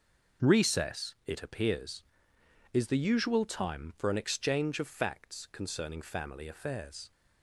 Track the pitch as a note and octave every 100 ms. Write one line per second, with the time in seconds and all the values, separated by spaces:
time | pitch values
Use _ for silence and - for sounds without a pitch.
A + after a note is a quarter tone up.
0 | _ _ _ _ B2+ A3 F#3+ - D2 -
1 | - - - D#2+ - - A2+ D#2 C2 -
2 | _ _ _ _ _ _ _ B2 A#2 C3+
3 | E3 A#3 A#3+ A#3 G#3+ - F2+ D2 D#2 -
4 | G2+ G2+ - - - C#3 D3+ D3 D3 -
5 | A2 - - - - - G2 - D#2 D#2+
6 | - F2+ D2 C2+ D#2 - D3 B2+ C#2+ -
7 | - _ _ _